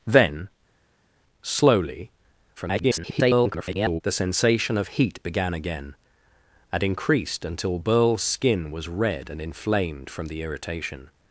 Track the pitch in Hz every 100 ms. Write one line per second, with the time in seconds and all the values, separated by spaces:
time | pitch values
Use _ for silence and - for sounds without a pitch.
0 | - 131 90 76 104 _ _ _ _ _
1 | _ _ _ _ - - 147 107 76 65
2 | 98 _ _ _ _ - 85 95 127 101
3 | 82 - 127 123 120 92 90 87 107 82
4 | 101 - 92 90 120 117 - 107 98 -
5 | 131 - - 85 90 82 85 78 69 -
6 | _ _ _ _ _ _ _ 90 98 95
7 | - 147 80 - 80 82 95 87 80 117
8 | 117 110 - - 131 98 78 80 82 87
9 | 110 76 - 78 80 80 107 107 87 71
10 | 67 - 80 78 80 76 - 85 - 69
11 | 67 _ _